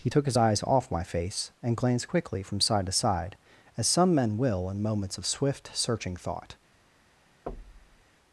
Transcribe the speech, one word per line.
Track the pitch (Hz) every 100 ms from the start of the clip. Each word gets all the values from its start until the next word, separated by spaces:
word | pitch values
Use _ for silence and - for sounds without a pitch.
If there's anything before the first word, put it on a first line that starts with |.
He | 127
took | 151 143
his | 123
eyes | 113 104
off | - 131 -
my | 85
face, | - 87 85 - - _
and | 123
glanced | 117 123 123
quickly | - 175 - 98
from | 98 101
side | - 107 92
to |
side, | - 120 90 90 - _ - - -
as | 113
some | - 185
men | 156 117 107
will | 131 92 92
in | 101
moments | 107 107 98 -
of | 87
swift, | - 139 135 -
searching | - - 113 92 90
thought. | - 85 - - _ _ _ _ _ _ _ _ - - - - _ _ _ _ _